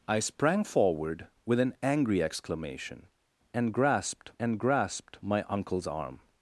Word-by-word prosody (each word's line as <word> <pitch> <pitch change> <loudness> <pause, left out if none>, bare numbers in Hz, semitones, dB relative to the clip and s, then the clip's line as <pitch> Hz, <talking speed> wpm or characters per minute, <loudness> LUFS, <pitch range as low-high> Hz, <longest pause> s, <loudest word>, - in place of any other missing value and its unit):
I 110 +1 +2
sprang 150 - +2
forward 80 - +1 0.2
with 120 +1 +3
an 125 0 +2
angry 130 - +3
exclamation 70 -4 -6 0.5
and 120 -1 +1
grasped 135 +6 +1
and 115 -1 0
grasped 120 -4 0
my 105 0 0
uncle's 95 -3 -2
arm. 70 -4 -6
110 Hz, 130 wpm, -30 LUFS, 90-125 Hz, 0.5 s, with